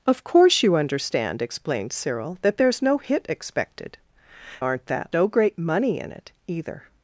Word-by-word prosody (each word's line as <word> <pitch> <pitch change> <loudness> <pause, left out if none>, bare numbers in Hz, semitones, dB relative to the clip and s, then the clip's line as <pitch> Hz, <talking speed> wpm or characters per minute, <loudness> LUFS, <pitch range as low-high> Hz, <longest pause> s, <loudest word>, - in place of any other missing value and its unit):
"Of 260 -1 +2
course 360 +1 +7
you 195 -6 +5
understand," 140 -6 -2
explained 120 - -5
Cyril, 150 +10 -5
"that 200 +1 +2
there's 255 0 +3
no 270 +2 +3
'hit' 285 +1 -3
expected. - - -6 0.6
Aren't 130 0 -3
that 130 +5 -5
no 175 +3 +3
great 215 -3 +2
money 170 +8 -1
in - - -11
it, 190 - -19 0.2
either. 165 -3 -8
185 Hz, 160 wpm, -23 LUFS, -, 0.6 s, course